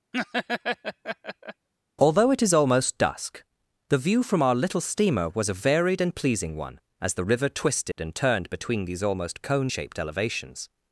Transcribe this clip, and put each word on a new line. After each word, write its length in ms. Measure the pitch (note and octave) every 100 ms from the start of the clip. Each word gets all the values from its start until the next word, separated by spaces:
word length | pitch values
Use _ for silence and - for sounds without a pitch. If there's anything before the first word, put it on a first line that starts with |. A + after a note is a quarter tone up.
| _ B3 - B3 - - A3+ - - - B3+ - - - - - _ _ _ -
Although 320 | D3 D#3+ B3
it 100 | C4+
is 120 | A3
almost 440 | E3 C#3 B2+ - _
dusk 460 | E2+ - - - _ _ _ _ _
the 80 | C#3
view 240 | C#3+ A#3
from 200 | A#3+ F#3
our 120 | C3
little 260 | B2 F3 F3+
steamer 500 | - - G#3 A2+ E2+
was 200 | G#2+ G#2
a 40 |
varied 460 | F#2+ C3 D#3 F3+ F#3
and 140 | F3+
pleasing 420 | - C#3 A2 E2 D#2
one, 240 | C#2 B1 _ _
as 120 | F#2
the 100 | -
river 240 | F#2 A#2+ C#3
twisted 540 | - D#3 - - -
and 140 | D#2+
turned 340 | - C3+ G#2+ E2
between 360 | F2+ - A2+
these 180 | F2+ F2+
almost 400 | G2+ F#2+ F2 -
cone 260 | - C#3 C3
shaped 320 | - D2 -
elevations. 720 | D#2 D#2+ A2+ - C2 - - _ _